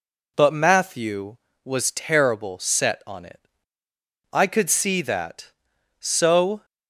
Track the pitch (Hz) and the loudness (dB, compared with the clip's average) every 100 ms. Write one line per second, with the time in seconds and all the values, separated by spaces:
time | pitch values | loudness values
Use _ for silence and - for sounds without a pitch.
0 | _ _ _ - 147 151 160 190 - 123 | _ _ _ 2 2 4 4 4 2 -8
1 | 110 101 98 117 _ _ 127 131 - - | -6 -6 -10 -16 _ _ -6 -4 -4 -6
2 | - 156 135 107 104 92 - - 127 - | 0 2 2 0 -8 -8 -4 0 0 -2
3 | - 95 87 - _ _ _ _ _ _ | -10 -16 -16 -20 _ _ _ _ _ _
4 | _ _ _ 147 190 220 175 - 196 185 | _ _ _ 0 0 0 0 0 0 -2
5 | 127 95 85 - - _ _ _ _ _ | -2 -4 -6 -12 -20 _ _ _ _ _
6 | - - 165 175 185 208 _ _ | -6 0 4 4 2 -6 _ _